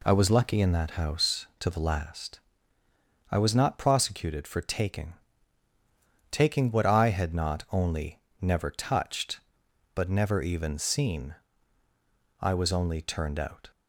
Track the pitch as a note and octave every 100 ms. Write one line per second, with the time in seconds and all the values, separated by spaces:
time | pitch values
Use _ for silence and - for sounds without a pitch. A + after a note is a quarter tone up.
0 | - G2+ F#2+ A#2 A#2 G#2+ F#2+ E2+ D#2+ -
1 | D#2 D#2+ - - - _ F2 E2 D#2+ D2+
2 | D2+ - - - _ _ _ _ _ _
3 | _ _ _ G2 G#2+ A#2+ C#3 - C#3 C3+
4 | - G2+ E2+ D2+ - F2 - - G#2 -
5 | D#2 - _ _ _ _ _ _ _ _
6 | _ _ _ - D3+ - B2+ A2 G2+ G#2+
7 | A#2 F#2+ E2+ E2+ D#2 D2+ - F#2+ F2+ D#2+
8 | D2+ - _ _ F#2 E2+ D2 - - A2+
9 | - - - - _ _ _ _ _ -
10 | F#2 G2 G#2 G2+ D2+ E2+ D#2 D2 - -
11 | C3+ D#2 C2+ - _ _ _ _ _ _
12 | _ _ _ _ F#2+ F2+ F2 F2+ F2 D#2+
13 | - - D#2 D2 C#2+ - - _